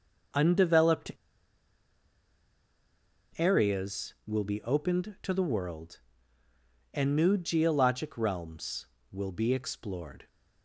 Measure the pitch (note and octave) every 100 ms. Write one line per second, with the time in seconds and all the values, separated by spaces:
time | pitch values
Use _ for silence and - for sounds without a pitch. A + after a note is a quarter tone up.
0 | _ _ _ C#3+ D#3 F3+ F3 E3 E3 D#3+
1 | - - _ _ _ _ _ _ _ _
2 | _ _ _ _ _ _ _ _ _ _
3 | _ _ _ - E3+ F#3 G#2 G2 G2 -
4 | - _ - G#2+ G2 G#2 A#2 D3 - F3+
5 | G3 - - F#3 F3 G#2+ F2+ D#2+ E2 -
6 | _ _ _ _ _ _ _ _ _ D3+
7 | C#3 D3 E3+ G3+ E3 E3 D#3+ D3 B2+ B2
8 | D3+ - A2 F2+ E2 D#2+ - - - _
9 | _ F#2+ G2 F2+ A2+ B2+ C3 - A2 F#2
10 | D#2 C#2 - _ _ _